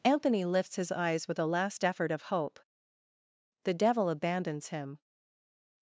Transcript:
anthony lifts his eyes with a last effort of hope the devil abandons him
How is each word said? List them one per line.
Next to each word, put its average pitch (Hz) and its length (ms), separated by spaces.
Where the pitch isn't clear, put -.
anthony 254 420
lifts 185 320
his 180 140
eyes 170 360
with 170 100
a 165 80
last 175 380
effort 180 260
of 160 140
hope 165 360
the 185 100
devil 208 340
abandons 165 600
him 143 280